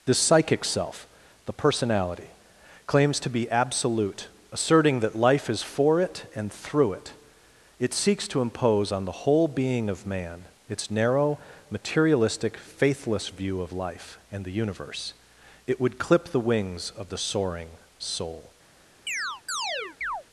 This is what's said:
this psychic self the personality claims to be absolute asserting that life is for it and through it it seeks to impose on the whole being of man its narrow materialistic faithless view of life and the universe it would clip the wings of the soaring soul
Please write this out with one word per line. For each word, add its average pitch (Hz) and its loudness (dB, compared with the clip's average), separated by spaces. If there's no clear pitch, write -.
this 127 4
psychic 160 4
self - -4
the - -8
personality 104 0
claims 143 4
to - -4
be 120 -2
absolute 117 0
asserting 151 4
that 107 0
life 127 4
is 107 -2
for 151 2
it - -4
and 107 -6
through 127 0
it - -12
it 123 -2
seeks - 0
to 139 0
impose 110 2
on 95 -2
the 92 -4
whole 156 4
being 127 0
of 95 -6
man 90 -6
its - -6
narrow 131 2
materialistic 117 2
faithless 131 0
view 95 -4
of 87 -8
life 90 -8
and 98 -8
the 92 -8
universe 95 -6
it - -2
would 123 0
clip - 2
the 117 0
wings 95 0
of 95 -12
the 92 -8
soaring 87 -4
soul 80 -10